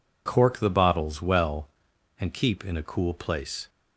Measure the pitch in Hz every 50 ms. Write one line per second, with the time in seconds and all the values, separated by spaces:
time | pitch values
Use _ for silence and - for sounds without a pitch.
0 | _ _ _ _ _ - - 131 123 127 127 - 110 101 90 98 92 90 85 85
1 | 76 76 76 76 87 90 92 90 85 78 73 76 78 _ _ _ _ _ _ _
2 | _ _ _ _ 98 82 - - - 127 101 - - 95 85 80 78 - - 101
3 | 90 87 85 - - - 101 71 65 - - - - _ _ _ _ _ _